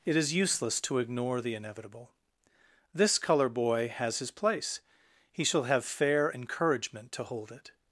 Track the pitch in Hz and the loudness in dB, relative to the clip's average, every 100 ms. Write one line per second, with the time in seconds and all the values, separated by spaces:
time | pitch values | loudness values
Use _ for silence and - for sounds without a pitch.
0 | - 156 143 170 190 - 120 - - 131 | 2 0 2 0 0 0 0 -2 -2 -2
1 | 120 123 123 123 120 110 107 107 107 110 | -2 -2 -2 -2 -4 -6 -8 -12 -14 -18
2 | 120 _ _ _ _ _ _ _ _ 160 | -20 _ _ _ _ _ _ _ _ 2
3 | 208 - - 151 131 117 120 117 117 - | 4 4 4 4 4 2 2 2 0 -2
4 | 117 - 127 - 208 196 - - _ _ | -2 -2 -8 0 0 0 -6 -8 _ _
5 | _ _ _ - 156 165 123 135 - - | _ _ _ -2 0 2 2 0 0 0
6 | 143 147 147 127 123 - 165 127 - - | 2 4 2 -2 -8 0 2 2 -2 -10
7 | 117 - 117 120 107 120 - _ _ | -12 -10 -6 -8 -10 -16 -20 _ _